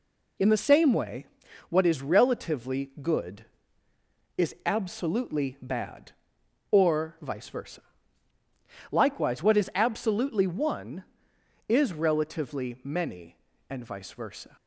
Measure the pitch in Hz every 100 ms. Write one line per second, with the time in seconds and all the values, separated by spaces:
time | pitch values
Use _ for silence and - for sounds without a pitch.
0 | _ _ _ _ 196 214 - 294 320 180
1 | 101 113 - _ _ - - 175 180 147
2 | 139 185 254 247 - 139 123 131 135 -
3 | 143 143 87 101 - _ _ _ _ _
4 | _ _ _ - 170 - - 208 185 -
5 | 165 208 240 151 135 127 127 123 95 -
6 | - _ _ _ _ _ _ 202 180 156
7 | 160 - 135 107 - 113 - - _ _
8 | _ _ _ _ _ _ _ - - 156
9 | 269 277 143 123 185 208 190 185 240 214
10 | 226 208 277 214 190 175 302 123 101 170
11 | - _ _ _ _ _ - 247 262 160
12 | 160 156 151 170 139 143 127 - 139 165
13 | 160 90 85 _ _ _ _ 131 117 98
14 | 95 - 110 - - -